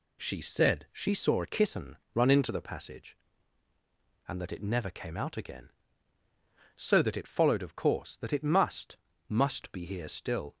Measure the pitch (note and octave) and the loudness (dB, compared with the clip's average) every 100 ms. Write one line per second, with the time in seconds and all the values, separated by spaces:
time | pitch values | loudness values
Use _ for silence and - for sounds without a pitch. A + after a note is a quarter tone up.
0 | _ _ - F2+ - - D3+ D#2+ - - | _ _ -6 -4 -4 2 2 2 -6 -4
1 | - G3+ - A2 E2+ - E3+ G2 C#2 D2 | -2 2 2 2 -2 0 0 0 -8 -14
2 | _ A2+ B2 C#3 B2+ F#2+ - E2 - - | _ 2 6 6 4 -4 -6 -10 -10 -14
3 | - _ _ _ _ _ _ _ _ _ | -16 _ _ _ _ _ _ _ _ _
4 | _ _ - F2+ F2+ - G2+ A#2+ G2 - | _ _ -8 -6 -4 -4 -2 -2 -2 -8
5 | E2+ F2 C#3 - - B1+ A#1+ _ _ _ | -8 -4 -4 -6 -10 -14 -16 _ _ _
6 | _ _ _ _ _ _ - - - F#3+ | _ _ _ _ _ _ -20 -10 2 4
7 | A2+ G2+ - - D#3 G#2+ F2 - D3+ G#2 | 4 -2 -6 2 4 4 -2 0 2 2
8 | - - A2+ C#3+ D3+ F3 - - - - | -4 -10 -4 -2 2 2 2 -2 -14 -20
9 | _ _ _ G#2 C#3 - - F#2 E2+ F#2+ | _ _ _ 0 2 0 -8 -10 -6 -6
10 | D#2 - - A#2 D2 _ | -6 -6 -2 -4 -4 _